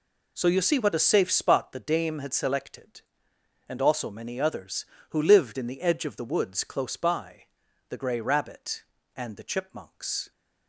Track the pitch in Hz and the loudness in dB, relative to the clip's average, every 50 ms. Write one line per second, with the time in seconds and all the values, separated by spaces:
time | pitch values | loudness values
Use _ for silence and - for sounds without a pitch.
0 | _ _ _ _ _ _ _ - - 175 180 185 175 - 302 262 196 208 - 156 | _ _ _ _ _ _ _ 0 2 4 4 4 2 2 0 2 2 2 2 2
1 | - - - 202 185 - - - - - 160 123 - _ - 131 - - 156 165 | 2 4 4 4 4 4 0 0 4 4 4 4 4 _ -10 -8 -2 0 0 0
2 | 165 160 156 147 135 139 - - 160 135 135 135 - - - - - _ _ - | 0 -2 -4 -4 -6 -6 -4 -2 -2 0 -2 -2 -4 -8 -20 -20 -20 _ _ -20
3 | _ _ _ _ _ _ _ _ _ _ _ _ _ - - 113 131 147 151 - | _ _ _ _ _ _ _ _ _ _ _ _ _ -10 -4 2 4 4 4 2
4 | - 113 101 110 117 120 120 123 143 156 139 98 92 95 - - - _ - - | -4 -8 -8 -8 -10 -8 -4 -2 -2 0 -2 -4 -10 -8 -10 -10 -10 _ -20 -20
5 | - _ - 156 151 175 208 190 139 113 - 135 120 120 131 135 185 175 165 - | -18 _ -2 0 6 8 8 8 8 2 -6 -6 -4 -4 -6 -2 0 0 0 0
6 | - 143 107 - 120 117 151 175 123 92 95 - - - - 143 131 113 - - | -4 -8 -6 -6 -6 -2 0 -2 -2 -2 -4 -8 -8 -6 -4 -4 -4 -4 -6 -2
7 | - 170 175 139 95 90 92 - - _ _ _ _ _ _ _ _ _ 127 120 | 0 0 0 0 -6 -12 -20 -20 -20 _ _ _ _ _ _ _ _ _ -10 -6
8 | 135 127 123 117 110 120 139 147 139 104 90 - _ - - - _ _ _ _ | -4 -4 -2 -2 0 0 0 0 0 -4 -14 -12 _ -10 -10 -10 _ _ _ _
9 | _ _ _ - 123 117 104 104 104 - - - - _ - 107 87 - _ _ | _ _ _ -10 -8 -8 -8 -12 -10 -6 -6 -6 -6 _ -16 -16 -16 -16 _ _
10 | - - - - - - _ _ _ _ _ _ _ | -8 -8 -8 -8 -8 -12 _ _ _ _ _ _ _